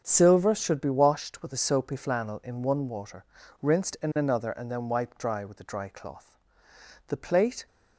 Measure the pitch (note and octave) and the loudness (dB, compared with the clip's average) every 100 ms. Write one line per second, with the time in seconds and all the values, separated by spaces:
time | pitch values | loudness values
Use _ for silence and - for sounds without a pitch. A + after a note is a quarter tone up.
0 | - - F3 F3+ G3 G#3+ - D3 C#3+ C3 | 0 6 8 8 4 0 0 0 0 4
1 | C#3+ D3+ - - C#3+ C3 - C#3 B2+ C3+ | 4 4 -8 -14 -10 -6 0 0 0 -8
2 | - B2 A2 G#2+ - B2 B2+ C#3+ C3+ G#2+ | -4 -4 -4 -10 -10 -4 -2 -2 -2 -8
3 | G2+ F#2 _ - - _ C#3+ E3+ F#3+ - | -12 -18 _ -20 -20 _ 2 2 0 -6
4 | D#3 D3+ C#3+ A#2+ A#2 - A#2+ B2 A#2+ A#2+ | -2 0 0 0 -2 -8 -6 -6 -2 -2
5 | A#2+ _ A#2+ G#2+ G2+ G#2 - G#2 G2 - | -2 _ -4 -4 -8 -14 -10 -8 -8 -12
6 | - - - _ _ _ _ - - - | -14 -14 -20 _ _ _ _ -20 -20 -20
7 | _ C#3 - F3+ A#3 - - _ _ | _ -8 2 2 2 -2 -18 _ _